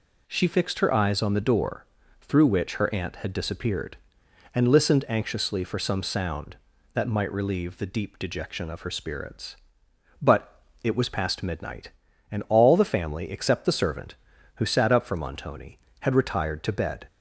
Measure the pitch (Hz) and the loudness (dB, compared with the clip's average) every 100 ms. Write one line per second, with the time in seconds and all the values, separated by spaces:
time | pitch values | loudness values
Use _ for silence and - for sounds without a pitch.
0 | _ _ _ - 175 - - - 196 113 | _ _ _ -2 0 2 -2 -2 2 2
1 | 101 104 107 101 131 107 58 - _ _ | 2 2 0 0 2 2 0 -6 _ _
2 | _ _ - 143 147 92 - - 104 98 | _ _ 0 4 6 4 0 -2 -2 -2
3 | 87 - 95 95 - 98 117 95 - - | -4 -6 -6 -4 -6 -4 -2 -2 -6 -12
4 | _ _ _ _ - 123 123 147 - 143 | _ _ _ _ -6 2 6 6 6 2
5 | - 110 - 113 - 98 90 95 - 95 | 2 -2 -2 -6 -4 -4 -4 -4 -2 -2
6 | 92 104 90 73 - - _ _ _ - | -2 -4 -2 -4 -8 -18 _ _ _ -4
7 | 113 104 101 101 98 95 87 87 98 110 | -2 0 0 -2 -2 -2 -4 -6 -6 -4
8 | 101 _ 90 90 - - 82 82 - - | -6 _ -8 -6 -8 -8 -8 -8 -8 -8
9 | 82 73 - - - - _ _ _ _ | -8 -8 -10 -14 -18 -18 _ _ _ _
10 | _ _ 139 107 - _ _ _ 117 101 | _ _ 4 4 2 _ _ _ -2 0
11 | 120 - 92 - 95 82 - - - _ | -2 -2 -4 -4 -6 -6 -8 -12 -16 _
12 | _ _ _ 104 - 110 123 175 202 101 | _ _ _ -8 2 6 8 6 4 0
13 | 80 76 92 - - 123 - - 87 - | -2 -6 -6 -4 0 0 0 0 -2 -2
14 | - - _ _ - - 110 - 113 123 | -12 -20 _ _ -20 -4 0 2 4 4
15 | - 90 76 78 - 65 65 - _ _ | 2 -6 -4 -8 -12 -12 -16 -20 _ _
16 | 135 131 127 98 78 76 - 101 90 - | 2 2 2 -2 -2 -4 -4 -2 -4 -6
17 | - _ | -16 _